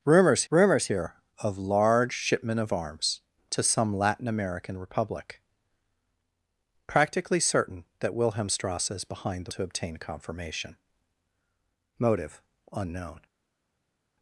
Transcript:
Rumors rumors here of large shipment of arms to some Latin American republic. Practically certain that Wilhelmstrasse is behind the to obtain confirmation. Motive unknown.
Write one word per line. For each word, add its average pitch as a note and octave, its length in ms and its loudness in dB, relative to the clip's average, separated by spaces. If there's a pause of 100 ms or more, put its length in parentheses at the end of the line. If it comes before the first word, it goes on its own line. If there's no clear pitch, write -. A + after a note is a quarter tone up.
Rumors D#3+ 460 6
rumors E3+ 400 6
here F2+ 340 -4 (180)
of G2+ 180 -2
large G#2+ 560 4
shipment A2+ 460 -2
of G#2+ 140 -2
arms D#2 480 -4 (300)
to - 120 -2
some G#2+ 340 2
Latin G#2 300 0
American G2 500 -4
republic. F#2 640 -6 (1500)
Practically F3 500 2
certain G2+ 460 -2 (160)
that G#2 140 -2
Wilhelmstrasse G#2 760 -2
is G2 140 -8
behind F#2 400 -8
the F#2 80 -12
to F#2+ 140 -8
obtain E2+ 360 -8
confirmation. D#2+ 800 -10 (1200)
Motive G2+ 420 0 (300)
unknown. F2 480 -8 (1000)